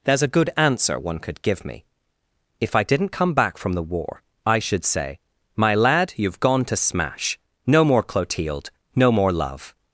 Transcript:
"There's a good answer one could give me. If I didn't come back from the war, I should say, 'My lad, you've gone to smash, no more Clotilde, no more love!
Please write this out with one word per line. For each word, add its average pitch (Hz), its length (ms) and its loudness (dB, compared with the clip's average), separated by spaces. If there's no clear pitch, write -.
"There's 135 200 2
a 143 40 0
good 160 300 2
answer 127 420 0
one 80 200 -6
could - 220 -10
give 101 220 -2
me. 58 220 -12
If - 160 -4
I 107 80 4
didn't 170 260 0
come 180 240 0
back 120 240 0
from 95 160 -4
the 87 100 -2
war, 82 400 -6
I 113 140 2
should 98 260 -2
say, 71 340 -4
'My 107 180 2
lad, 139 420 2
you've 95 240 -2
gone 131 260 2
to 107 100 -2
smash, - 640 -4
no 156 180 4
more 131 180 4
Clotilde, 76 680 -4
no 127 160 6
more 98 200 2
love! 69 420 -6